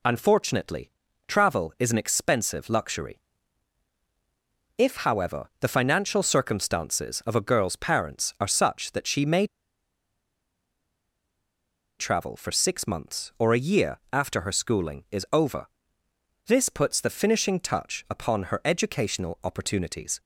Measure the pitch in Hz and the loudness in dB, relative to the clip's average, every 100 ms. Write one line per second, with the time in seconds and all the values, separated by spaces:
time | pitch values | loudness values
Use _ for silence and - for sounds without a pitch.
0 | 120 120 - 208 - 110 - 76 62 _ | 2 2 4 4 2 -4 -4 -10 -10 _
1 | _ _ - 208 202 104 80 _ 120 113 | _ _ -2 2 4 2 -4 _ 0 0
2 | - - - 131 - 82 - 110 - - | 0 -2 0 0 0 -6 -2 -2 0 -8
3 | 65 - _ _ _ _ _ _ _ _ | -8 -12 _ _ _ _ _ _ _ _
4 | _ _ _ _ _ _ _ - 254 - | _ _ _ _ _ _ _ 2 2 2
5 | 151 110 87 71 - _ - 131 127 170 | 0 2 0 -4 -10 _ 0 2 4 2
6 | 202 208 - 147 - 104 - 90 76 - | 2 0 2 2 2 -2 0 -2 -2 -4
7 | 62 - - 110 104 120 92 - - 147 | -4 -6 -2 -2 2 2 2 -2 0 0
8 | 80 67 - - 101 - 170 - - - | 0 -6 -6 -4 -2 2 0 0 -6 -6
9 | - - 143 170 208 _ _ _ _ _ | -2 0 2 2 0 _ _ _ _ _
10 | _ _ _ _ _ _ _ _ _ _ | _ _ _ _ _ _ _ _ _ _
11 | _ _ _ _ _ _ _ _ _ _ | _ _ _ _ _ _ _ _ _ _
12 | - 92 73 - - - - - - 85 | -2 -2 -2 -8 -4 0 -2 -2 -4 -6
13 | - - - _ 113 120 143 202 82 - | -6 -12 -12 _ 4 4 4 2 2 -4
14 | _ 135 143 104 92 - - 107 82 69 | _ -4 -2 -2 -2 -4 0 0 0 -8
15 | _ 101 - 151 151 - - _ _ _ | _ -6 2 2 2 -2 -10 _ _ _
16 | _ _ _ _ - 254 - - 147 - | _ _ _ _ 2 2 2 0 0 2
17 | 117 - 202 220 - 185 - 92 - - | -2 0 2 2 2 -2 -2 -4 -4 -12
18 | - - - 107 92 110 - 180 208 - | -10 -6 0 0 0 -2 0 0 -2 -2
19 | 107 - 87 85 90 - - 101 85 - | -2 -2 -6 -4 -6 -4 -2 -2 -2 -8
20 | 53 - | -8 -8